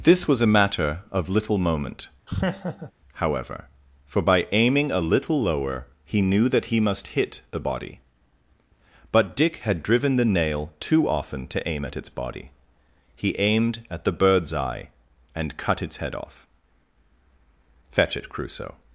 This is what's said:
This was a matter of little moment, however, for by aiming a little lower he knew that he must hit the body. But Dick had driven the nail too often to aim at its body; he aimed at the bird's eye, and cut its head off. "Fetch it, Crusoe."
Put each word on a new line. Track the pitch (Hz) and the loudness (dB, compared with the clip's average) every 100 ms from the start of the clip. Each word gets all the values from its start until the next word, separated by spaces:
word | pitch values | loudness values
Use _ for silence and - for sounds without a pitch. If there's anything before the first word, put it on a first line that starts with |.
This | - 175 - | 6 4 4
was | 127 | 4
a | 113 | 4
matter | 107 101 - 76 82 - | 4 4 2 -2 -2 -4
of | 95 85 | -4 0
little | 101 - 101 | -2 0 0
moment, | 87 78 69 - - _ - - 190 - 180 - 151 _ _ | 0 0 -4 -10 -14 _ -8 -2 -2 -4 -10 -10 -16 _ _
however, | - - 69 62 - - _ _ _ _ | -4 -2 -2 -4 -12 -14 _ _ _ _
for | 104 | 0
by | 85 92 - | 4 4 4
aiming | 107 120 139 147 | 2 4 2 0
a | 90 | 0
little | 82 110 - 156 | 2 0 2 0
lower | 98 76 67 65 62 _ | 0 0 -2 -6 -10 _
he | _ 107 | _ 0
knew | 95 98 123 | 2 4 4
that | 123 - | 2 0
he | 113 | 0
must | 107 98 - - | 0 -2 -4 -4
hit | - - _ | -4 -6 _
the | 82 | -6
body. | - 64 - - _ _ _ _ _ _ _ _ _ _ - | -4 -6 -8 -16 _ _ _ _ _ _ _ _ _ _ 0
But | 113 98 | 2 2
Dick | 80 160 - | 0 0 0
had | 110 87 | -2 -2
driven | 87 117 139 127 | 2 2 2 2
the | 117 | 2
nail | 92 80 76 78 _ | 2 2 -2 -6 _
too | - 160 143 | 2 2 4
often | 73 - 69 64 | -2 -4 -10 -6
to | - - | -6 -4
aim | 76 67 | -4 -6
at | 73 | -8
its | 69 | -8
body; | - 62 53 - _ _ _ _ _ _ _ | -8 -8 -8 -16 _ _ _ _ _ _ _
he | 101 - | -2 2
aimed | 101 110 117 117 - | 2 2 0 -4 -10
at | 82 | -4
the | - | -2
bird's | 82 95 95 76 | 2 4 4 0
eye, | 78 65 55 50 _ _ _ _ 80 | -4 -4 -6 -12 _ _ _ _ -6
and | 78 - | -6 -4
cut | - 95 | -2 -2
its | 82 - | -2 -6
head | 73 - | -6 -6
off. | - - _ _ _ _ _ _ _ _ _ _ _ _ _ _ _ | -12 -16 _ _ _ _ _ _ _ _ _ _ _ _ _ _ _
"Fetch | - 85 - | 0 0 -2
it, | - | -8
Crusoe." | - 65 - 50 - _ | -10 -8 -8 -12 -14 _